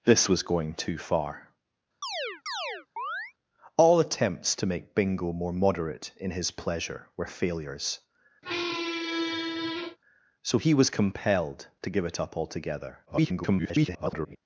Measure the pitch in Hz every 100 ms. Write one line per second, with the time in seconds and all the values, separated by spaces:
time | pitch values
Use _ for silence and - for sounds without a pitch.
0 | - 113 - 90 - 87 78 80 - 80
1 | - 85 73 - - _ _ _ _ _
2 | 1017 740 494 339 - 906 622 403 523 466
3 | 571 - - _ _ _ - - 165 170
4 | 156 - 110 - - - 98 87 - -
5 | 98 92 87 85 87 90 98 87 80 71
6 | - - 95 87 85 - - 85 - 65
7 | - - 85 - 92 85 71 71 - -
8 | _ _ _ _ 359 349 349 339 339 339
9 | 330 - 330 330 330 330 330 330 - -
10 | _ _ _ _ - 113 160 143 131 -
11 | 101 - 110 95 78 69 - _ - 95
12 | 85 - 78 - 80 85 80 73 67 -
13 | _ - 160 90 87 95 82 147 151 92
14 | - - 78 -